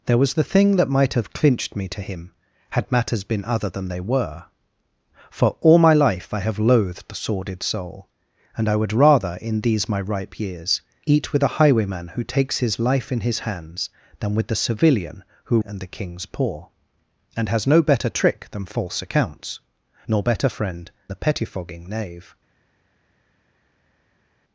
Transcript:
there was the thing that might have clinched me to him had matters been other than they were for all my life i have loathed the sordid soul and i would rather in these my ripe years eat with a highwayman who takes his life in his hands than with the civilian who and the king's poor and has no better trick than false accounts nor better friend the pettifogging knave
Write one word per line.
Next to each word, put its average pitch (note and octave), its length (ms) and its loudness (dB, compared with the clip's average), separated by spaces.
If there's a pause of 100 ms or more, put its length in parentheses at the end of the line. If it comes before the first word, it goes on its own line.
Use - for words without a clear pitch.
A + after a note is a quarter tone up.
there A#2+ 100 4
was C3+ 160 2
the D#3 100 0
thing G3+ 340 4
that E3+ 120 2
might C3+ 240 2
have A#2 200 -2
clinched - 420 2
me G2 140 -4
to - 120 -8
him F2+ 320 -10 (380)
had - 200 -2
matters A#2+ 320 0
been G2+ 220 -4
other A2 240 -2
than F#2+ 180 -6
they F2+ 120 -4
were F2+ 460 -4 (840)
for - 320 0
all E3 160 8
my E3 160 6
life B2 400 2
i G#2+ 60 -4
have G2 180 -2
loathed G#2+ 500 2
the - 80 -14
sordid F#2+ 460 -6
soul F2+ 460 -8 (500)
and A2 100 0
i G#2+ 80 2
would G#2+ 180 0
rather A2+ 480 4
in A2 200 -2
these A2 260 0
my G2+ 140 0
ripe G2 380 -6
years F2+ 420 -4 (240)
eat D3 260 2
with C#3 120 2
a - 180 0
highwayman G2+ 480 2
who A#2 140 -6
takes - 340 -2
his A#2 220 -2
life B2+ 320 -2
in B2 80 -2
his A2 200 -2
hands F2 520 -8 (300)
than G#2 120 -2
with G#2+ 140 0
the - 160 -2
civilian A2+ 600 0 (220)
who A#2 200 2
and G2 160 -10
the F#2 60 -8
king's F2 380 -10
poor F2 440 -6 (680)
and A2 140 -2
has A2 180 0
no D#3 160 6
better C3 260 2
trick - 420 0
than G2+ 140 -6
false - 380 -6
accounts - 560 -4 (480)
nor G#2+ 160 0
better A#2+ 260 0
friend F2 440 -6 (160)
the G2 60 -6
pettifogging F2 760 -4
knave F#2+ 460 -8 (2250)